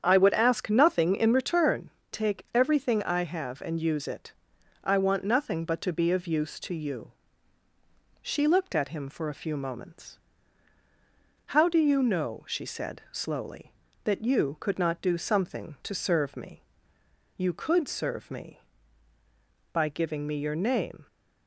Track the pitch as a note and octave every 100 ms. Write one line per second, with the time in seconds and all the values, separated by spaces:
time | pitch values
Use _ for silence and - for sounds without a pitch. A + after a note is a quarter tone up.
0 | F3 F#3+ F#3+ - A#3+ A#3+ - G#3+ D#4+ -
1 | E3 F#3+ A3+ B3+ - F4 D4+ B2+ D#3+ _
2 | _ - G#3+ G3 - A#3+ C4 D4+ - A3
3 | - F3 E3+ E3+ C3 C3 - E3 D#3+ D3+
4 | C#3 A2 - _ _ _ _ _ - G3
5 | F#3+ G3 G3+ B3 - E3 E3 E3 F#3+ E3
6 | E3+ F3+ F3 D#3 D#3 - - E3 D3 B2+
7 | A#2 _ _ _ _ _ _ _ _ _
8 | _ _ - - D4 F4+ - D#3+ C#3 D#3
9 | C#3 - D#3 C#3+ D#3 D3 C3+ A#2+ - -
10 | - - _ _ _ _ _ _ _ _
11 | _ _ _ _ - D4 E4+ E4+ D4 C#4
12 | B3 F3+ B2+ A2 - - A#2+ - B2+ -
13 | - - - D3 G2 - - _ _ _
14 | - G#3 A3+ C4 C#3+ D#3 - F#3+ F3 E3+
15 | F#3 F3 - G#3 F3+ A2+ G#2 D3 - G3
16 | - E3 C#3+ - - D#3 _ _ _ _
17 | _ _ _ - F3+ E3+ - F4 D4 -
18 | D3 B2 - B2+ - - _ _ _ _
19 | _ _ _ _ _ _ _ E3 D#3 D3+
20 | D#3+ D3+ D3 D3 D3 D#3 G#3 B3 A2+ -
21 | - _ _ _